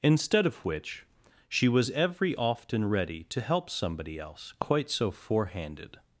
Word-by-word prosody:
Instead 155 +8 +5
of 170 - -2
which, 75 -1 -5 0.4
she 125 - +4
was 125 0 +4
every 175 +1 +1
often 115 -2 -1
ready 90 -6 -1
to 130 +9 -4
help 175 +5 0
somebody 80 -2 -4
else 75 -1 -12
quite 150 -1 +1
so 115 -5 +1
"forehanded." 90 -7 -4
115 Hz, 145 wpm, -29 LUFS, -, 0.4 s, Instead